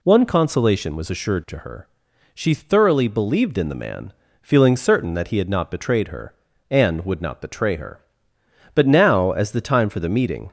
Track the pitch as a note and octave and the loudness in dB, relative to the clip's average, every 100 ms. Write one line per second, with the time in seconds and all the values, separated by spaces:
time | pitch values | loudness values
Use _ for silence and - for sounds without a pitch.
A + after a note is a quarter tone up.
0 | F3 A3 B3 F3 D#3 C#3 A#2 G2 - D2+ | 4 4 4 2 2 2 2 0 -2 -8
1 | E2 F#2 - F#2 - D#2 B1 A#1 - _ | -6 -6 -2 -4 -4 -14 -14 -16 -20 _
2 | _ _ _ - E3 D3+ _ G3+ G#3 C#3+ | _ _ _ -6 -2 -2 _ 2 4 2
3 | A#2+ A2 G#2 F3 A#3+ G2+ D#2 C2 A1+ G1+ | 0 0 0 0 0 -2 -4 -6 -10 -12
4 | D2+ _ _ _ _ C#3+ C3 B2 - G#3+ | -14 _ _ _ _ 4 6 4 2 0
5 | G#2+ E2+ F2 G#2+ F#2 G2 D#2 F2 - A#2 | 0 -6 -4 -4 -2 -4 -4 -8 -2 -2
6 | F2 C2 A1 _ _ _ _ C#3 G#2+ E2 | -2 -10 -14 _ _ _ _ 0 2 0
7 | F2+ F2 D#2+ B1+ D2+ - A2 E2 - - | -4 -4 -6 -8 -14 -4 -4 -4 -8 -18
8 | _ _ _ _ _ _ _ - C#3 D3+ | _ _ _ _ _ _ _ 2 4 4
9 | G3 G2+ F#2 F2 G#2 A#2+ - C3 G#2+ F#2+ | 4 4 2 -2 -2 -4 0 0 0 -4
10 | E2+ A2 A#2+ B1+ G#1+ | -2 -2 -2 -6 -8